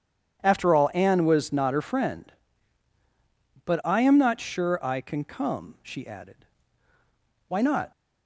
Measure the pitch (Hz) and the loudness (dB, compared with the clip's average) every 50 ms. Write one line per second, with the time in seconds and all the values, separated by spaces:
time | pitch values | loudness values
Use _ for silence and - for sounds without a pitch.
0 | _ _ _ _ _ _ _ _ - 190 196 - - 175 165 147 143 139 - 175 | _ _ _ _ _ _ _ _ 0 0 0 2 4 4 4 4 4 2 2 0
1 | 190 196 190 180 165 160 160 151 135 - 147 143 135 131 131 151 - - - 269 | 2 2 2 2 4 4 2 2 2 -2 -2 -2 0 0 -2 -2 -4 -4 -4 -4
2 | 233 147 87 85 - - _ _ _ _ _ _ _ _ _ _ _ _ _ _ | -4 -4 -6 -8 -16 -20 _ _ _ _ _ _ _ _ _ _ _ _ _ _
3 | _ _ _ _ _ _ _ _ _ _ _ - _ - 175 160 - 160 185 220 | _ _ _ _ _ _ _ _ _ _ _ -14 _ -2 -2 -2 0 0 0 2
4 | 254 269 277 285 269 240 226 - - - - - 175 175 175 - - 131 131 131 | 4 6 6 6 4 4 0 -2 -8 -8 -4 -2 0 0 -2 -2 -2 -6 -6 -6
5 | - - - 147 147 - - - 277 262 156 98 82 80 - _ _ - - 143 | -6 -6 -6 -6 -6 -8 -8 -6 -4 -4 -4 -6 -10 -16 -20 _ _ -14 -14 -12
6 | 120 117 107 95 90 92 - _ _ _ _ _ _ _ _ _ _ _ _ _ | -12 -12 -14 -16 -16 -20 -20 _ _ _ _ _ _ _ _ _ _ _ _ _
7 | _ _ _ _ _ _ _ _ _ _ 180 196 240 285 294 190 101 - _ _ | _ _ _ _ _ _ _ _ _ _ -2 -2 0 0 0 -2 -4 -8 _ _
8 | _ _ _ _ _ | _ _ _ _ _